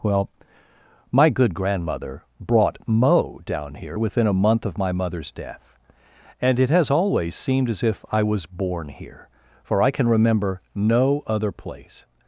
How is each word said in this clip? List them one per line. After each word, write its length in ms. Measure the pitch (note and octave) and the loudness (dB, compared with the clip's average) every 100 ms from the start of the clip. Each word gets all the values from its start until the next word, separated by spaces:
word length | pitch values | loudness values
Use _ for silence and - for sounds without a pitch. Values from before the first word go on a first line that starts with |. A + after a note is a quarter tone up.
Well, 260 | G#3 G3 G3+ _ - _ _ _ _ _ _ | 2 0 -2 _ -20 _ _ _ _ _ _
my 180 | B2+ D#3 | 2 4
good 240 | A#2 A#2+ | 4 0
grandmother 680 | E2+ F#2+ G2 E2 C#2+ C2+ C2+ _ _ | 0 -2 -2 -4 -6 -8 -12 _ _
brought 400 | F#2 A#2 F#2 - - | 0 2 2 -2 -2
mo 540 | A2 C3 E3+ C#2+ - | 2 4 2 0 -10
down 300 | - D#2+ D2 | -6 -6 -6
here 240 | C#2+ D#2 F2+ | -10 -10 -4
within 300 | A2 - G#2+ | -2 0 2
a 60 | |
month 320 | F#2+ G#2 A2+ | 2 2 2
of 120 | G#2 F2 | -2 -4
my 160 | F#2+ | -2
mother's 380 | F2+ F#2 E2+ D#2 | -2 -4 -6 -8
death, 460 | - C2 - _ _ _ _ _ _ - _ | -12 -14 -14 _ _ _ _ _ _ -20 _
and 180 | B2+ B2 | 0 2
it 120 | B2+ | 2
has 200 | E3+ D3+ | 2 2
always 440 | C#3+ G3 G2+ E2+ | 0 2 0 -2
seemed 340 | - - C3 B2 | -6 -2 0 0
as 140 | G#2 | 0
if 220 | A#2 G#2 - | -2 -2 -4
I 120 | A2 | -2
was 240 | G#2+ G#2 - | 0 -2 -4
born 420 | F2+ F#2 F2 D2+ | -6 -4 -4 -8
here, 400 | - B1+ - - _ _ _ | -12 -16 -16 -20 _ _ _
for 200 | _ G2+ | _ 2
I 80 | A#2 | 2
can 160 | - A#2+ | 2 2
remember 540 | A2+ A2+ A2 G2 F#2 _ | 4 4 2 0 -4 _
no 480 | G#2 G#2 A#2 C3+ C#3+ - | -2 2 2 2 0 -2
other 240 | G#2+ G#2 | -2 -2
place. 540 | - F2+ C2 - - _ _ | -4 -12 -12 -16 -20 _ _